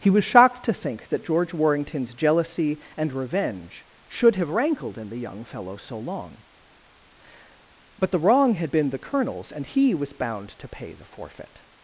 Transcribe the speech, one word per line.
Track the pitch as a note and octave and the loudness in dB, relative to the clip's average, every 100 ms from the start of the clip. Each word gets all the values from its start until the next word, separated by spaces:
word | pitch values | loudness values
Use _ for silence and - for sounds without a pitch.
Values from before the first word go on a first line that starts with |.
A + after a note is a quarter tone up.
He | G3+ | 6
was | G3+ | 4
shocked | F#3+ B3 B3 - | 8 8 8 4
to | - | -4
think | - D3 A2 - | -2 -4 -8 -4
that | C#3 | -4
George | - D#3+ F3 | 0 0 0
Warrington's | E3 D#3 D3 C#3+ C#3+ A#2+ | 2 2 2 -2 -4 -6
jealousy | A#2 D#3 E3 E3 - D#3 D3+ - - | 0 2 2 0 -2 -2 -2 -10 -6
and | D#3 | -4
revenge | C3 B2+ F3+ D#3+ F#2+ E2+ - - - - | -4 -4 -2 -2 -6 -12 -18 -20 -20 -14
should | - A#3 | 4 4
have | F#3 D3 | 4 -2
rankled | F3+ D4 D#4+ A#2+ G#2+ | 0 0 -2 -6 -8
in | G#2+ | -8
the | A#2 | -8
young | A2+ G#2 | -8 -10
fellow | A#2 B2 F#2 G2+ | -12 -10 -10 -10
so | - A2+ | -10 -8
long | C3 F#3 F2+ - - _ _ _ _ _ _ _ - - - - _ _ _ - | -6 -8 -10 -16 -20 _ _ _ _ _ _ _ -20 -20 -20 -20 _ _ _ -4
but | F#3+ | -2
the | F3 | 2
wrong | E3+ C4 C4+ | 4 6 4
had | F3 D#3+ | 2 0
been | D#3 C#3+ | 2 2
the | C3 | -2
Colonel's, | - C#4 F#3 F2+ - | -4 -2 -2 -4 -10
and | D3+ C#3 | -10 -2
he | C4+ C4+ | 2 4
was | E3 C#3+ | 2 -4
bound | - A#2+ G#2+ G2+ | -4 -6 -6 -10
to | - - | -14 -16
pay | - F#2 | -12 -12
the | E2 | -12
forfeit. | D2 - D#2 - - - - _ | -18 -14 -14 -14 -18 -18 -20 _